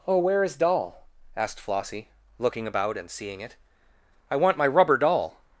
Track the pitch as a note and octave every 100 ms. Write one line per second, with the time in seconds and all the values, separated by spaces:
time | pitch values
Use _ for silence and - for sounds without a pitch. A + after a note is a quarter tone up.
0 | - F#3 F3+ G3 F#3+ C#3 E3+ F3+ F2+ -
1 | - - - - G#2+ - - G2 G2 G#2
2 | - _ _ - A#2+ A#2 A2 G2 G#2 G#2
3 | E2+ - G#2 F#2+ A#2+ - _ _ _ _
4 | _ _ _ C#3 F#3 E3 C#3+ D3+ E3+ C3
5 | D3 E3 D#2+ - _ _